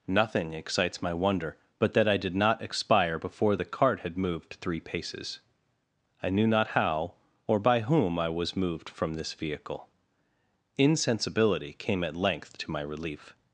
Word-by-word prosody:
Nothing 100 -4 +1
excites 80 0 -1
my 85 - -2
wonder 95 0 -1 0.2
but - - +2
that 110 -1 +5
I 100 -2 +5
did 95 -1 -4
not 105 +3 +3
expire 80 -1 +2
before 100 +5 0
the 90 -2 -3
cart - - +2
had 85 -1 -7
moved 90 -4 -4
three 85 -3 -4
paces. - - -7 0.8
"I - - -2
knew 105 +4 +3
not 110 0 +4
how, 80 +2 0 0.3
or 110 -1 +3
by 120 +3 +4
whom, 110 - +2
I 85 -1 0
was 85 +1 -3
moved 90 -4 -3
from 80 - -4
this 80 -1 -5
vehicle. 75 -2 -7 0.9
Insensibility 115 - +3
came 95 -1 -2
at - - -3
length 95 +2 -2
to - - -6
my 75 - -3
relief. 75 +1 -8
90 Hz, 165 wpm, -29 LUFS, 80-110 Hz, 0.9 s, that